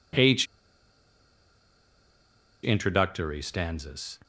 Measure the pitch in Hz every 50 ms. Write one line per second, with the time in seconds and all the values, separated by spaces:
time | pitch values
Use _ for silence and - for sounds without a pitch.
0 | _ _ - 135 127 131 127 - - - _ _ _ _ _ _ _ _ _ _
1 | _ _ _ _ _ _ _ _ _ _ _ _ _ _ _ _ _ _ _ _
2 | _ _ _ _ _ _ _ _ _ _ _ _ - - 110 95 - 101 87 98
3 | 95 92 - - 85 78 73 73 73 - - 92 87 82 82 78 69 69 67 65
4 | - - - _ -